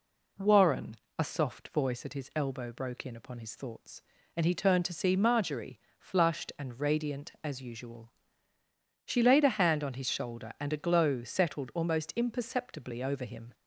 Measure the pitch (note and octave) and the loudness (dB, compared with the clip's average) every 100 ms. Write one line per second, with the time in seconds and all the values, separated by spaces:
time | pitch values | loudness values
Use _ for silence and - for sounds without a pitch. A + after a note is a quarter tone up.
0 | _ _ _ - G3 G#3 F3+ B2+ A#2+ A2+ | _ _ _ -2 6 8 8 4 -4 -12
1 | _ - D3+ - C#3 - - D#3 C3+ A#2+ | _ -4 -2 0 -2 -2 -4 0 0 -2
2 | A#2+ C#3+ B2+ D#3 C#3 C3 A#2+ A#2 C3 B2 | -6 -8 -6 -2 -2 -4 -8 -6 -6 -6
3 | C3 A#2 - A#2+ A2+ - B2+ A2+ - - | -10 -10 -10 -10 -10 -8 -10 -10 -16 -20
4 | _ _ _ - E3 F3 G3 F3+ F3 E3+ | _ _ _ 0 0 4 4 4 0 -2
5 | F#3 F#3 A3+ A#3+ F#3+ B2+ D2+ - _ _ | 0 2 2 2 0 -4 -6 -14 _ _
6 | - F#3 E3 D#3+ - - C3 A#2+ D3 D#3 | -2 2 2 2 -10 -8 -8 -2 0 0
7 | D3+ C#3 D3 - D3 C3 B2+ A#2 A#2+ A#2 | 0 -6 -10 -8 -8 -6 -8 -10 -10 -12
8 | A2+ _ _ _ _ _ _ _ _ _ | -16 _ _ _ _ _ _ _ _ _
9 | - B3 A#3+ C#4 C#4+ - F3 D3+ C#3+ C3 | -2 4 6 6 4 4 4 4 0 -4
10 | C3 - B2 A#2 A#2 - C#3+ D3 F3 E3+ | -6 -4 -4 -6 -10 -6 -4 -2 2 4
11 | D#3 B2+ A#2 - E3+ - B2+ - E3+ D#3+ | 4 0 -4 0 0 0 -6 -2 0 0
12 | - - A#3+ B3+ - B3+ - - B2+ A#2+ | -2 -4 -2 -2 -4 -4 -6 -12 -8 -4
13 | C3 C#3 A2+ A#2+ A#2 - | -2 -2 -6 -8 -14 -18